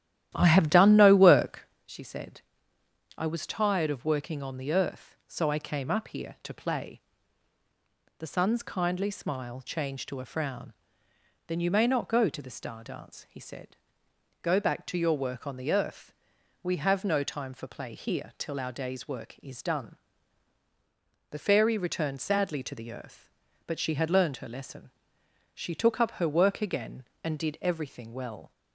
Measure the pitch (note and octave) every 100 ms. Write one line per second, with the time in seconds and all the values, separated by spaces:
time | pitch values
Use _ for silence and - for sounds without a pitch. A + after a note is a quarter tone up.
0 | _ _ _ - F3 E3 D#3 F3 G3+ G#3+
1 | G3+ G3 F#3+ C#3 - - - _ - -
2 | C3+ C#3 - B2+ _ _ _ _ _ _
3 | _ - D#3 D#3+ - - G#3 F#3+ D#3 C3+
4 | D3+ D3 - D3+ C3+ C3 C3+ F3 F3 -
5 | - _ _ - D#3 D3+ - C#3+ C3 G3+
6 | - C3 B2 - - - - D3+ - -
7 | _ _ _ _ _ _ _ _ _ _
8 | _ _ D#3+ - F#3+ A#3 - - F3 F3+
9 | G3+ - F3 C3 B2 B2+ - - C#3 C3+
10 | - C3 B2 D#3+ D3 B2 - - _ _
11 | _ _ _ _ - E3+ F3 G3 A#3+ C4
12 | G3+ A#3+ F#3+ - B2+ - C3+ A2+ A#2 B2+
13 | - - - C3 - - - _ _ _
14 | _ _ _ _ E3+ F#3+ F#3+ C#3+ - F3+
15 | E3 D3 C3 B2+ D3 B2+ C3 G3 D3+ -
16 | - _ _ _ _ _ F3 F3 E3 G3
17 | G3 D3+ C#3+ D3 C3+ C3 C3 - B2+ A#2
18 | - E3+ - - - C#3 B2+ B2+ B2+ C3
19 | - B2+ - - C#3 B2 - D3+ - D#3+
20 | _ _ _ _ _ _ _ _ _ _
21 | _ _ _ D3 - G3+ A3 A3 F3 -
22 | D3 C#3 - G3+ G3 D3 B2+ A#2 A2+ A2+
23 | - - _ _ _ _ - D#3+ - D3
24 | D#3+ F#3+ E3+ C3+ B2 B2 - - C3+ _
25 | _ _ _ _ _ - - E3 A#3 A3+
26 | A#3 - E3 D3+ G3 - G#3 C#3 A#2 B2
27 | - _ E3 D#3 D#3+ C#3+ F3+ D#3+ D3 -
28 | A2+ A#2+ B2 G#2 - _ _